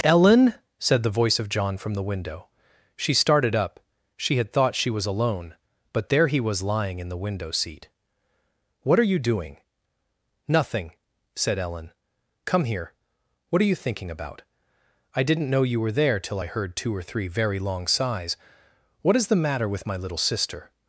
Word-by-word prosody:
"Ellen!" 200 Hz, +10 st, +8 dB, 0.2 s
said 130 Hz, -5 st, +3 dB
the 115 Hz, -4 st, -1 dB
voice 115 Hz, -1 st, +4 dB
of 110 Hz, -3 st, -5 dB
John 100 Hz, -2 st, -1 dB
from 105 Hz, +2 st, -6 dB
the 100 Hz, -1 st, -3 dB
window. 95 Hz, -3 st, -7 dB, 0.5 s
She -, -, 0 dB
started 145 Hz, -7 st, +5 dB
up; 105 Hz, -5 st, -2 dB, 0.4 s
she -, -, 0 dB
had 115 Hz, -4 st, -1 dB
thought 130 Hz, -2 st, +3 dB
she -, -, 0 dB
was 105 Hz, -4 st, -2 dB
alone; 100 Hz, -5 st, -3 dB, 0.4 s
but 110 Hz, -, -3 dB
there 155 Hz, +4 st, +5 dB
he 145 Hz, -1 st, +1 dB
was 105 Hz, -6 st, -2 dB
lying 100 Hz, -2 st, -2 dB
in 90 Hz, 0 st, -9 dB
the 90 Hz, +2 st, -7 dB
window 95 Hz, -6 st, -6 dB
seat. 80 Hz, -2 st, -2 dB, 0.9 s
"What -, -, +4 dB
are 235 Hz, -3 st, +4 dB
you 185 Hz, -2 st, +2 dB
doing?" 105 Hz, -, -2 dB, 0.9 s
"Nothing," 120 Hz, -, 0 dB, 0.4 s
said -, -, 0 dB
Ellen. 85 Hz, -2 st, -7 dB, 0.5 s
"Come 180 Hz, -1 st, +2 dB
here. 105 Hz, -, -5 dB, 0.6 s
What 175 Hz, -, +4 dB
are 210 Hz, -, +4 dB
you 190 Hz, -, +3 dB
thinking 105 Hz, -, -6 dB
about? 80 Hz, -4 st, -11 dB, 0.7 s
I 130 Hz, -, +1 dB
didn't 155 Hz, 0 st, +1 dB
know 135 Hz, 0 st, +3 dB
you 125 Hz, -3 st, +1 dB
were 110 Hz, 0 st, -1 dB
there 135 Hz, -3 st, +2 dB
till 100 Hz, +1 st, -6 dB
I 90 Hz, -, -4 dB
heard 90 Hz, 0 st, -6 dB
two 115 Hz, -4 st, -2 dB
or 95 Hz, -, -6 dB
three 100 Hz, +1 st, -5 dB
very 100 Hz, +1 st, -1 dB
long 95 Hz, -2 st, -5 dB
sighs. 105 Hz, -4 st, +1 dB, 0.6 s
What 195 Hz, +9 st, +4 dB
is 225 Hz, -5 st, +2 dB
the 220 Hz, -, +4 dB
matter 140 Hz, -, 0 dB
with 100 Hz, 0 st, -6 dB
my 100 Hz, -3 st, -4 dB
little 90 Hz, -3 st, -7 dB
sister?" -, -, 0 dB
110 Hz, 185 wpm, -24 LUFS, 95-135 Hz, 0.9 s, Ellen